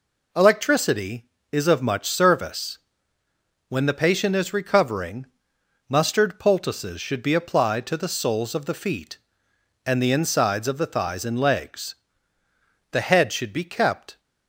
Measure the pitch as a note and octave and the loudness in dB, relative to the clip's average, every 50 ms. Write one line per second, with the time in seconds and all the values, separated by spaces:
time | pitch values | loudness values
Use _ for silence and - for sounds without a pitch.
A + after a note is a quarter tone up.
0 | _ _ _ _ _ _ _ E3+ F#3 G#3 G#3+ - - - D4 - - - B2+ G#2 | _ _ _ _ _ _ _ 6 6 6 6 4 0 0 0 2 2 0 -2 -2
1 | F#2+ F#2 A#2 A#2+ _ _ _ _ _ _ - D3 C#3+ E3+ D#3+ B2 C3 A2+ G2+ G#2 | -2 -6 -8 -10 _ _ _ _ _ _ -4 0 2 2 2 2 2 -2 -2 -2
2 | - - - - F3+ F#3 E3+ - F2+ - - - - - - - _ _ _ _ | -2 -6 0 4 4 4 4 2 -2 -10 -8 -10 -10 -10 -12 -16 _ _ _ _
3 | _ _ _ _ _ _ _ _ _ _ _ _ _ _ B2+ C3 C#3 C#3+ C#3 - | _ _ _ _ _ _ _ _ _ _ _ _ _ _ -2 0 0 0 0 2
4 | D#3 E3+ F#3+ F#3 - G3+ F#3+ G3 F3 - - G3+ F#3+ - - G3+ E3+ B2 A2 G2 | 2 2 2 2 0 0 0 0 -2 -2 -4 -6 -2 4 4 4 4 4 -2 -6
5 | F2+ E2+ G2 A#2+ B2+ _ _ _ _ _ _ _ _ _ _ _ _ _ C3 D3+ | -6 -6 -8 -12 -14 _ _ _ _ _ _ _ _ _ _ _ _ _ 2 2
6 | D#3+ - - G#3+ G#3+ G3+ - _ - G#3 G3 F3 - - A2 - - F#2+ F2 F2 | 2 2 2 2 2 2 0 _ 2 2 2 4 0 -6 -6 -6 -10 -10 -10 -10
7 | - - C#3+ B2 A2 C#3+ D3+ E3+ E3+ - - D#3 B2 A2 G#2+ A#2+ B2 - E3 D#3 | -6 -6 -6 -4 -2 0 0 0 -2 0 2 2 2 2 0 -4 -4 -6 -6 -6
8 | - E3+ - - - B2+ A2 A2 A#2 A2+ - D#3+ C#3+ E3 D#3+ - - G#3 D3+ F#2 | -6 -6 -6 -2 -2 0 0 0 -2 -4 -6 -6 -6 -6 -10 -6 -4 -6 -6 -6
9 | D#2 _ - _ _ _ _ _ _ _ _ _ _ _ _ _ _ C3 B2+ B2 | -8 _ -20 _ _ _ _ _ _ _ _ _ _ _ _ _ _ -2 0 2
10 | B2+ B2 C3 D3 E3 - - D3+ B2 G#2 G2 G#2+ G#2+ C3 C3+ C#3+ E3 - - A#2+ | 2 2 2 2 0 0 0 2 2 2 0 -2 -4 -4 -4 -4 -6 -4 -2 -4
11 | F#2 F2 F2+ F#2+ - A#2 A#2 A#2+ C3+ C#3+ B2+ F2 C#2+ - - - - - - _ | -4 -4 -6 -6 -6 -4 -2 0 2 2 2 0 -4 -10 -14 -14 -14 -14 -14 _
12 | _ _ _ _ _ _ _ _ _ _ _ _ _ _ _ _ _ _ - B2+ | _ _ _ _ _ _ _ _ _ _ _ _ _ _ _ _ _ _ -4 -4
13 | - - F3+ F3+ D3+ A2 - - B2 G#2 F#2+ D3 F3+ E3+ - - A3+ - G3 - | 0 4 4 4 4 2 -2 -8 -8 -6 -6 -8 -8 -8 -2 0 0 0 0 -2
14 | _ - - _ _ _ _ _ _ | _ -20 -20 _ _ _ _ _ _